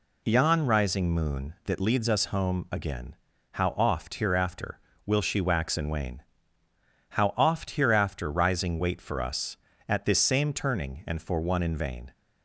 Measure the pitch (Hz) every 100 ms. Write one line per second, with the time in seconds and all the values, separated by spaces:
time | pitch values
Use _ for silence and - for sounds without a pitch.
0 | _ _ - 117 151 165 139 110 104 98
1 | 87 85 78 69 69 - - 92 98 127
2 | 113 104 - 101 92 92 82 87 76 64
3 | 64 - _ _ _ - 92 - 113 82
4 | - - 107 92 90 - - - _ _
5 | - 104 101 104 90 85 80 - 76 76
6 | 67 62 - _ _ _ _ _ _ _
7 | _ - 101 - 147 165 - - 131 107
8 | 101 - 78 78 87 90 87 82 90 -
9 | - 69 62 - - - _ _ - 104
10 | - 98 - 131 147 139 139 117 69 69
11 | - 82 - 85 85 90 85 76 71 60
12 | 58 _ _ _